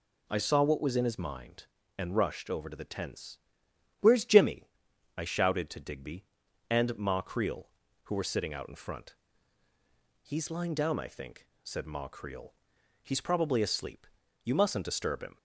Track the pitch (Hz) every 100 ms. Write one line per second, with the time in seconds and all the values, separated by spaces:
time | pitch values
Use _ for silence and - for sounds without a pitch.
0 | _ _ _ 107 - 143 147 156 143 123
1 | 123 - 78 65 62 - - _ _ -
2 | 87 101 87 - - 87 76 73 73 -
3 | 80 60 - - _ _ _ _ _ _
4 | 208 247 - 208 123 69 - _ _ _
5 | _ - 85 - 92 92 80 - 71 69
6 | 67 90 _ _ _ _ _ 117 120 113
7 | 101 95 - 123 98 60 - _ _ _
8 | - 101 92 104 85 71 - - - 69
9 | - _ _ _ _ _ _ _ _ _
10 | _ _ - 147 - 165 175 147 156 120
11 | 64 - - - _ _ - 85 76 71
12 | 69 - 71 64 64 _ _ _ _ _
13 | - 135 - 175 156 123 104 - 71 55
14 | - _ _ _ 113 151 202 101 87 -
15 | 85 69 50 50